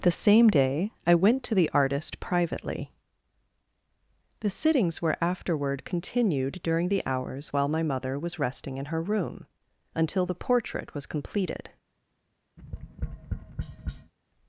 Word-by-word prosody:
The 175 - +4
same 220 +6 +8
day 150 - +1
I 175 - +6
went 215 +10 +4
to 225 - -2
the 175 -5 +4
artist 140 +2 +1
privately. 175 -2 -3 1.5
The 210 - -1
sittings 225 - +4
were 165 -2 0
afterward 160 -6 -2
continued 175 - -1
during 165 +2 0
the 195 -1 0
hours 130 +2 -3
while 140 0 +1
my 160 +2 -1
mother 135 -3 -2
was 170 +3 -2
resting 135 -1 -4
in 135 +1 -6
her 160 +1 -3
room, 205 0 -3 0.5
until 165 +3 +1
the 180 0 -3
portrait 245 +3 -2
was 145 -2 -5
completed. 180 +5 -5
170 Hz, 125 wpm, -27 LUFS, 140-190 Hz, 1.5 s, same